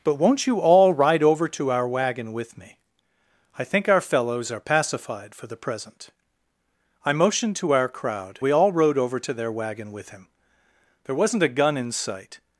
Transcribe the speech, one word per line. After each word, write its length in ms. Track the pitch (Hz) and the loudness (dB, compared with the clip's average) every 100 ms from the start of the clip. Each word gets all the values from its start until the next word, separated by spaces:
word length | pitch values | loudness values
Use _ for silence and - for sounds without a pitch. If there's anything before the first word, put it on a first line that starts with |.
'But 120 | - | -2
won't 320 | 143 180 269 - | 2 2 2 0
you 120 | 214 | 0
all 340 | 160 180 190 | 6 8 6
ride 280 | 143 143 165 | 6 2 6
over 260 | 151 156 160 | 4 2 -2
to 200 | - 139 | -4 -2
our 180 | 123 123 | -2 -2
wagon 460 | 127 131 123 113 | -2 -4 -4 -8
with 240 | 113 117 - | -8 -10 -14
me? 220 | - _ _ _ _ _ _ _ _ - | -20 _ _ _ _ _ _ _ _ -10
I 40 | |
think 240 | 131 196 202 | -4 -2 2
our 140 | 185 | 2
fellows 500 | - 143 120 120 117 | 2 0 0 -4 -6
are 80 | 113 | -10
pacified 760 | - 156 147 139 - 107 107 | 0 0 0 -6 -8 -12 -14
for 120 | - 113 | -20 -18
the 100 | 113 | -10
present.' 520 | - 110 - _ - _ _ _ _ _ _ _ _ _ | -8 -8 -10 _ -20 _ _ _ _ _ _ _ _ _
"I 100 | 143 | -4
motioned 420 | 147 190 - 226 185 | 2 2 2 -4 -4
to 160 | 175 | 0
our 160 | 139 127 | 2 0
crowd, 500 | - 127 104 95 98 | -4 -8 -6 -10 -4
we 100 | 135 | 0
all 200 | 147 196 | 2 2
rode 260 | 165 156 139 | 2 2 2
over 220 | 123 123 | -2 -4
to 140 | - | -6
their 180 | 117 117 | -6 -6
wagon 400 | 113 110 107 104 | -6 -8 -8 -12
with 180 | 101 - | -14 -16
him. 200 | 98 92 _ _ _ _ _ _ _ | -20 -20 _ _ _ _ _ _ _
There 100 | - | -8
wasn't 280 | 139 196 233 | -2 0 2
a 40 | 156 | 0
gun 300 | 127 147 143 | 2 0 0
in 140 | 120 | -6
sight. 500 | - - 95 98 - _ | -6 -8 -10 -16 -20 _